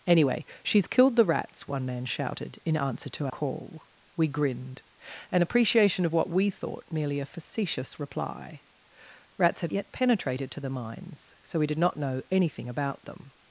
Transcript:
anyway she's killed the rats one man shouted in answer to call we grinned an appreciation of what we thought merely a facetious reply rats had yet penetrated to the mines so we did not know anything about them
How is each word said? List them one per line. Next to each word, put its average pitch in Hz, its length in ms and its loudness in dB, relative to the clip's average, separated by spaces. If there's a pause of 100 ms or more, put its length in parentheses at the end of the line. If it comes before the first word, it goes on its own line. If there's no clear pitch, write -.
anyway 156 380 4 (180)
she's - 240 4
killed 254 280 6
the 226 100 6
rats - 420 -2
one 131 180 -2
man 127 200 -4
shouted 131 600 -6
in 156 100 2
answer 139 340 -2
to - 180 -4
call - 560 -6 (340)
we 160 120 2
grinned 131 540 -4 (480)
an 175 120 4
appreciation 208 640 4
of 156 80 2
what 165 160 2
we 190 220 2
thought - 400 -8
merely 147 300 -2
a 135 60 -6
facetious - 720 -6
reply - 640 -6 (760)
rats 175 240 2
had 165 120 -2
yet 196 200 -4
penetrated 135 600 0
to 143 100 -8
the 135 80 -4
mines 123 760 -8
so - 160 -4
we 151 80 2
did 151 120 0
not 175 180 2
know 131 240 -2 (100)
anything 165 380 0
about 139 360 -4
them - 260 -12 (200)